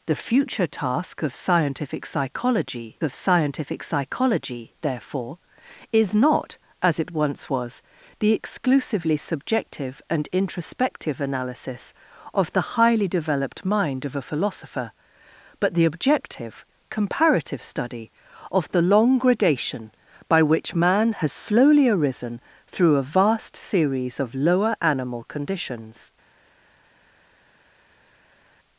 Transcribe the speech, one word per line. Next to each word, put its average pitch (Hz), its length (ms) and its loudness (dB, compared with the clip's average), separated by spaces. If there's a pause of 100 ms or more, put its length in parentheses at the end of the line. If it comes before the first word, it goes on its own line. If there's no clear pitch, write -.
The 151 80 2
future - 500 0
task - 560 -4
of 143 140 -4
scientific 156 720 0
psychology 135 920 -4
of 151 140 -2
scientific 160 680 0
psychology, 143 960 -2
therefore, 127 580 -4 (520)
is 220 240 2
not, 226 420 2 (240)
as 175 200 2
it 165 100 -4
once 151 380 -2
was, 123 340 -4 (380)
the 214 100 4
exclusively 220 840 0
subjective 147 920 -4
and 151 220 0
introspective 180 880 -2
analysis 131 760 -6 (400)
of - 200 0
the - 260 -2
highly 226 300 4
developed 151 560 -2
mind 170 400 0
of 139 100 -6
a 135 80 -2
philosopher, 147 680 -4 (680)
but - 160 0
the 170 100 4
objective, 160 800 -2 (260)
comparative 208 720 0
study 120 500 -8 (400)
of - 180 0
the 175 120 2
long 233 360 4
gradation 165 720 0 (380)
by 160 140 6
which 156 340 2
man 202 380 2
has - 180 -2
slowly 269 580 4
arisen 135 500 -2 (280)
through 165 300 4
a 135 120 -2
vast 202 480 2
series 135 600 -2
of 127 160 -4
lower 180 440 2
animal 127 440 -2
conditions. 143 880 -8 (2750)